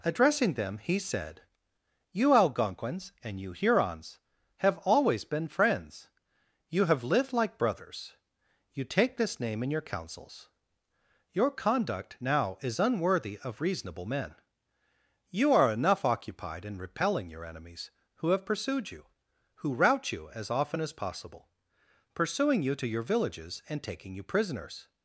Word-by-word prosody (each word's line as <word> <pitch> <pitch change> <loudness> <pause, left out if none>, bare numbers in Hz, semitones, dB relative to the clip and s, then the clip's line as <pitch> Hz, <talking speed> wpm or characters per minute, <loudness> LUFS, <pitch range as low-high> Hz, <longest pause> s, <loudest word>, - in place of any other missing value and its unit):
Addressing 245 - +4
them, 105 -2 -4
he 175 - 0
said: 195 -1 -5 0.7
"You 255 +9 +5
Algonquins, 170 - +2
and 105 -5 -8
you 95 -1 -9
Hurons, 90 - +1 0.4
have 195 0 +3
always 220 +6 +3
been 155 +1 -3
friends. 80 - 0 0.6
You 190 +4 +3
have 155 -7 +3
lived 260 - +2
like 230 -3 +1
brothers; 115 -4 -3 0.6
you 135 -2 -6
take 240 - +2
this 225 -4 0
name 115 -2 -4
in 130 - -2
your 155 0 -2
councils. 80 - -10 0.8
Your 235 +11 +3
conduct 235 -3 -1
now 130 -7 0
is 120 -4 -3
unworthy 180 - +1
of 125 +1 -8
reasonable 100 - -4
men. 135 +3 -4 0.9
You 270 +10 +3
are 135 - +7
enough 190 - +3
occupied 90 -7 -3
in 105 -2 -9
repelling 95 - -1
your 80 +1 -12
enemies, 80 +1 -12 0.3
who 165 - -2
have 190 +1 +2
pursued 220 +4 -2
you, - - -16 0.5
who - - -3
rout 270 0 +4
you - - -9
as 110 -2 -9
often 145 +6 -1
as 155 -1 -4
possible, - - -9 0.7
pursuing 280 - +2
you 135 +1 0
to 130 -3 -4
your 115 0 -2
villages 115 - -2
and 150 -1 -5
taking 95 -1 -10
you 100 +1 -11
prisoners. 180 - -3
150 Hz, 145 wpm, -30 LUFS, -, 0.9 s, are